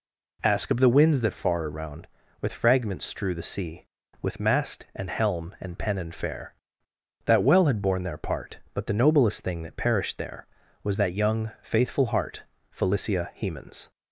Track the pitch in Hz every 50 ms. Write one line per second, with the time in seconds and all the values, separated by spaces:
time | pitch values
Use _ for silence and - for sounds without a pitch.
0 | _ _ _ _ _ _ _ _ - 110 104 101 - - 120 120 131 123 120 143
1 | 151 165 156 131 113 104 - - - 95 87 85 80 76 78 78 78 78 73 78
2 | 87 _ _ _ _ _ _ _ - 104 - - - 117 131 131 120 104 95 76
3 | - - - - 104 95 90 82 82 - - - 92 82 78 - _ _ _ _
4 | _ _ _ - - 123 - - 104 107 120 147 135 - - - - _ _ -
5 | 98 87 - - 113 107 90 85 82 82 - - - 92 87 - - 110 101 98
6 | 85 82 - - - 82 69 57 - - _ _ _ _ _ _ _ _ _ _
7 | _ _ _ _ _ - 113 104 95 127 165 190 180 147 120 104 98 95 92 92
8 | 90 87 78 - - - 87 71 - - - - - - _ 101 98 - 104 107
9 | 123 151 160 151 123 104 - - - 95 87 82 82 82 - - - 123 117 101
10 | 85 - - - 78 - - - - _ _ _ _ _ _ _ _ 104 98 104
11 | 101 90 90 98 104 107 110 113 110 107 - _ _ - - 110 127 - - -
12 | 131 110 120 101 80 - - - - _ _ _ _ _ _ - 104 92 101 98
13 | - - 101 87 85 - _ - - 95 80 67 - - - - - - _ _
14 | _ _